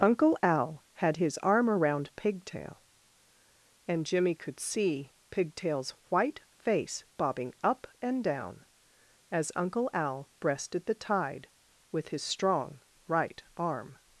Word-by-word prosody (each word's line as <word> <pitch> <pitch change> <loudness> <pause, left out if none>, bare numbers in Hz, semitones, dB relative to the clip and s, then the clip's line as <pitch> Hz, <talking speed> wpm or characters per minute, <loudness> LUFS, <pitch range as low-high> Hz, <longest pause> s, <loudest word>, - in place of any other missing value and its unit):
Uncle 240 +11 +7
Al 160 -4 +3
had 160 -2 +2
his 165 -6 +1
arm 225 +5 +6
around 150 -8 +3
Pigtail, 210 -4 -4 1.1
and 170 -3 +1
Jimmy 180 +3 +3
could 150 -3 -11
see 150 -11 0 0.2
Pigtail's 155 -6 -1 0.2
white 210 - +2 0.2
face - - 0
bobbing 130 -6 -1
up 255 +1 +2 0.2
and 250 0 0
down - - -3 0.7
as 160 -4 0
Uncle 185 +9 0
Al 140 -5 -1
breasted 160 +4 -1
the 225 - +2
tide 205 -4 -2 0.4
with 155 -1 -2
his 150 - -5
strong 160 -7 +1 0.3
right 165 -1 0
arm. 170 -2 -4
170 Hz, 125 wpm, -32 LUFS, 150-195 Hz, 1.1 s, Uncle